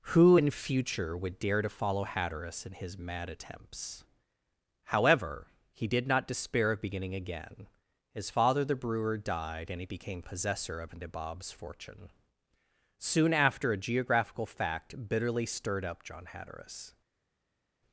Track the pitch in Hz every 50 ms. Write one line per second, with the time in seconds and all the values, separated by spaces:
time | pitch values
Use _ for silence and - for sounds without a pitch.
0 | - - - 165 170 180 180 170 147 143 - - - - 135 131 131 - - -
1 | 90 80 85 87 95 92 90 - - 101 101 107 104 101 - - 107 101 98 101
2 | 98 - - 98 90 87 82 78 87 85 - - - 90 90 - 95 87 92 95
3 | 87 87 87 87 85 85 80 - - - - - - - - - - - - -
4 | - _ _ _ _ _ _ _ _ _ _ _ _ _ _ _ _ - - 107
5 | 110 139 165 127 95 76 71 - - _ _ _ _ _ _ - 120 101 117 123
6 | 123 135 135 131 - - 123 - - - - 123 110 110 110 101 - 98 98 95
7 | 95 92 95 98 92 90 85 80 78 - 98 - 101 - _ _ _ _ _ _
8 | _ _ _ 113 98 - - 120 117 123 131 143 143 139 143 127 123 117 113 110
9 | 110 110 110 107 101 - 90 82 80 78 80 80 82 82 90 87 90 - 98 87
10 | - - 95 87 82 - 98 90 - 104 95 - - - 82 82 82 82 - 85
11 | 85 82 - 82 80 80 82 92 92 - - - 85 73 - _ - - 104 104
12 | 98 95 _ _ _ _ _ _ _ _ _ _ _ _ _ _ _ _ _ _
13 | - - - 165 156 165 160 151 143 135 - - - 123 107 95 - - 117 127
14 | 123 - 120 117 107 - - - 113 - - - 95 82 82 82 _ _ - -
15 | 117 98 113 113 117 120 113 120 117 110 - - - 113 101 98 92 87 82 -
16 | - - - 90 90 - - 92 90 85 - 50 - - - - - - _ _
17 | _ _ _ _ _ _ _ _ _ _ _ _ _ _ _ _ _ _